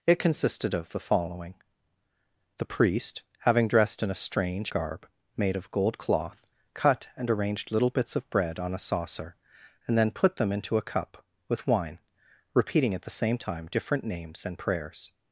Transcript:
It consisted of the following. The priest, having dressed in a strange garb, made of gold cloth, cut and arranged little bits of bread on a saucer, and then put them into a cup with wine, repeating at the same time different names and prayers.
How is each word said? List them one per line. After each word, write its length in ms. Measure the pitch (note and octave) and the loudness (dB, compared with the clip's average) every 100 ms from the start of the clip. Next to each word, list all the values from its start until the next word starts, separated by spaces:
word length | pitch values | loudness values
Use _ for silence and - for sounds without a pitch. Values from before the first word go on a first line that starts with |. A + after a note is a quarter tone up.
| - | 4
It 120 | E3+ | 4
consisted 540 | E3+ D3+ B2 - G#2 | 4 2 2 0 0
of 160 | F#2 E2 | -2 -4
the 100 | - | -10
following. 540 | - G2+ E2+ F2 E2+ - _ _ _ _ _ _ _ _ _ - | 0 0 0 -8 -10 -14 _ _ _ _ _ _ _ _ _ -8
The 80 | |
priest, 560 | - - A2 G2+ - - _ _ | -6 2 2 2 -2 -4 _ _
having 260 | - A#2 A2+ | 2 4 4
dressed 340 | A#2 G#2+ - | 4 4 0
in 80 | G2+ | -2
a 60 | |
strange 560 | F#2+ - - F2+ F#2 A2 | 0 0 0 -2 -2 -4
garb, 400 | F#2 D#2 D#2+ - _ _ - | -4 -4 -8 -14 _ _ -2
made 200 | G2 F#2 | -2 -2
of 140 | - | -4
gold 280 | G#2 G2 - | 0 0 -2
cloth, 480 | - F2 E2 - _ _ _ | -2 0 -2 -12 _ _ _
cut 340 | - D3 B2+ - - | 0 2 2 -4 -8
and 140 | A#2+ | -2
arranged 400 | G#2 G2+ G#2 - | 0 0 -4 -2
little 220 | A2 B2 | 2 2
bits 240 | B2+ A#2+ C#3+ | 0 -2 -4
of 120 | - | -2
bread 260 | G#2 E2+ E2+ | -2 -2 -4
on 160 | F2+ | -6
a 60 | F#2 | -2
saucer, 560 | - F2+ E2+ - E2+ - _ - - _ - | 0 0 -2 -4 -6 -14 _ -20 -20 _ 0
and 100 | A2+ | 2
then 140 | A2 | 2
put 280 | - F#3+ - | 2 0 2
them 140 | G#2 | -2
into 260 | G2+ - A2 | -2 -2 -2
a 40 | |
cup 420 | - G2 E2+ - _ _ _ | 0 -4 -4 -16 _ _ _
with 200 | A#2+ - | -4 0
wine, 320 | A2 E2 D#2+ _ _ _ _ _ | 0 -2 -12 _ _ _ _ _
repeating 420 | C3 - E3 B2+ F#2 | 0 2 2 2 -2
at 80 | |
the 60 | - | 2
same 260 | - A2 A#2+ | 2 2 0
time 320 | - E2 E2 | -4 -6 -4
different 340 | A2 - C#3+ | -4 -2 -4
names 420 | - E2+ E2 D#2+ F#2+ | -2 -6 -6 -6 -8
and 100 | F2 | -4
prayers. 560 | - F2 D2+ - - _ _ | -2 -2 -4 -8 -10 _ _